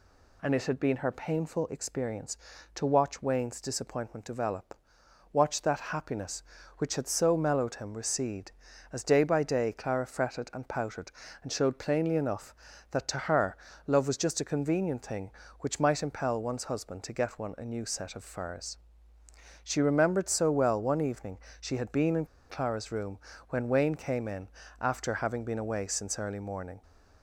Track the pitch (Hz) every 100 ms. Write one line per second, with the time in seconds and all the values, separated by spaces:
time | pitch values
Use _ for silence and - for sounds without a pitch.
0 | _ - - - 139 135 - 131 139 131
1 | 135 - - 160 160 175 156 - - -
2 | 120 107 110 - - - - - 143 143
3 | 143 - 135 131 120 - - - - 123
4 | 113 113 107 123 113 95 _ - _ _
5 | _ - _ 143 147 - 156 143 - 156
6 | - 113 95 - - - - - 143 -
7 | 127 - 165 165 156 143 120 - 104 113
8 | - - 123 98 92 - - - - 127
9 | - 143 151 156 147 131 117 - 135 127
10 | 127 - 127 - 123 131 131 - 110 -
11 | - - - - 139 - 135 131 - 151
12 | 165 160 139 101 - - - - - 135
13 | - 135 - 151 95 - - - - 143
14 | 135 135 165 - - 147 143 170 185 123
15 | - 104 95 - - - 135 - 147 147
16 | 147 - 131 117 117 123 - 117 - 95
17 | - 117 120 - 107 - 117 117 110 -
18 | 92 101 - - 87 87 - - - -
19 | - - - - - - - 151 143 147
20 | 165 185 185 - 160 143 127 107 117 151
21 | 147 120 101 92 - - - 127 120 135
22 | 160 165 151 - - - 123 110 - 113
23 | 101 98 - - - 127 120 131 147 156
24 | - 123 110 98 92 - - - 123 127
25 | - 110 117 120 117 110 107 107 98 -
26 | 101 - 104 101 101 98 90 92 - -
27 | _ -